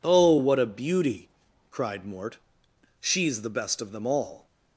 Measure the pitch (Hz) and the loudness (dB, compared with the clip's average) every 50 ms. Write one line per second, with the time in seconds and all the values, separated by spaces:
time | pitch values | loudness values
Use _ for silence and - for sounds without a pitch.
0 | - 160 180 180 175 170 160 147 131 139 135 131 123 110 98 104 127 156 180 185 | 4 6 6 8 8 8 6 6 4 4 2 2 2 -2 -4 -8 -4 -2 0 0
1 | 170 135 104 - - _ _ _ _ _ _ _ _ _ - - 131 107 101 98 | 0 0 -2 -4 -10 _ _ _ _ _ _ _ _ _ -6 -6 -4 -4 -6 -8
2 | 95 104 98 92 95 117 - _ _ _ _ _ _ _ _ _ _ _ _ _ | -10 -12 -12 -10 -10 -12 -12 _ _ _ _ _ _ _ _ _ _ _ _ _
3 | - - - 190 180 156 127 107 107 117 101 123 110 - - - 120 98 104 110 | -6 -4 -2 -2 -2 -2 -4 -4 -8 -6 -6 -6 -6 -6 -6 -8 -8 -12 -10 -8
4 | 107 123 143 143 110 95 - - _ _ _ _ _ _ _ | -4 -2 -2 -2 -2 -6 -12 -20 _ _ _ _ _ _ _